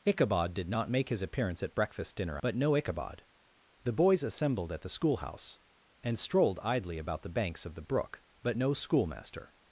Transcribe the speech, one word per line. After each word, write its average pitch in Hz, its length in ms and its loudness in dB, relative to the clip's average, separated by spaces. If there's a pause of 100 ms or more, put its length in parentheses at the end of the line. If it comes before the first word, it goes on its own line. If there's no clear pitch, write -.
Ichabod 95 520 2
did 90 120 -2
not 104 220 0
make 131 200 0
his 107 120 0
appearance 92 400 -2
at 95 140 -4
breakfast 104 400 -2
dinner 80 260 -2
but 120 120 -2
no 139 220 2
Ichabod. 80 480 -4 (600)
The 120 100 0
boys 185 280 6
assembled 113 500 0
at 80 100 -6
the - 80 -6
schoolhouse, - 720 -2 (440)
and 117 140 0
strolled 139 440 2
idly 101 360 -2
about 78 240 -4
the 95 80 -8
banks 87 340 -2
of 80 100 -8
the 82 80 -10
brook; - 400 -2 (200)
but 120 160 0
no 131 180 2
schoolmaster. - 800 -2 (180)